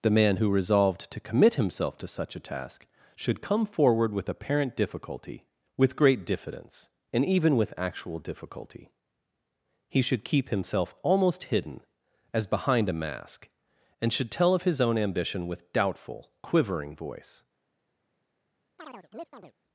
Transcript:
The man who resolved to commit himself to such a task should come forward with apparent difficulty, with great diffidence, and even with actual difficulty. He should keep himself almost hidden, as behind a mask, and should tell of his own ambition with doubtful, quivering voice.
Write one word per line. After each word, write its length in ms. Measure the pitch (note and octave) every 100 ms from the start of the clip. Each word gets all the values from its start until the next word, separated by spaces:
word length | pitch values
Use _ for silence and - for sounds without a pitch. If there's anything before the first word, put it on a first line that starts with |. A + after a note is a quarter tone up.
The 60 | A2
man 280 | G#2+ G#2+ G2
who 140 | G#2+
resolved 600 | G2 F#2 G#2 G2 F2 -
to 80 | -
commit 360 | - A#2 A3 -
himself 420 | G2 - D#2 -
to 100 | F2
such 260 | - E2
a 60 | D#2+
task 460 | - C2+ C2 - - _ _ -
should 260 | - G#2
come 240 | - G#3+
forward 480 | G#3+ - C#3 A2+ A2+
with 160 | G2+ -
apparent 460 | F2 - D3 C3+
difficulty, 720 | - - - - C#2+ - A#2 _ _ _
with 200 | - C3
great 280 | - C#3+ B2
diffidence, 640 | F2 F#2 - - - - - _ _
and 140 | A#2
even 320 | C#3+ F#3 D#3 C3
with 160 | G#2 -
actual 420 | F#2 - - E2
difficulty. 720 | E2+ D#2 D#2 - A1 - - _ _ _ _ _ _ _ _ _ _
He 140 | C3+
should 200 | B2 A#2
keep 260 | - C#3+ -
himself 440 | G2+ F#2 G2+ F2 -
almost 440 | D3 G3 F#3 -
hidden, 360 | - G#2+ D2+ C2+ _ _ _ _ _
as 140 | A2+
behind 440 | G2 G2+ - B2 G2
a 40 |
mask, 560 | D#2+ D#2 A#1 G1+ - - _ _ _ _ _
and 140 | A#2
should 160 | - B2
tell 240 | - F3
of 100 | F#3
his 160 | F#3 C#3
own 200 | A#2+ A2+
ambition 480 | G#2 F2+ E2+ G2 F2
with 260 | F2 _
doubtful, 560 | A#2 G2 F2+ - - - _
quivering 520 | - E3+ A2 E2+ D2
voice. 480 | D#2 D#2 G1+ - - _ _ _ _ _ _ _ _ _ _ _ _ _ _ D#4 A#3 E3 A3 E4 B3 D3 _ _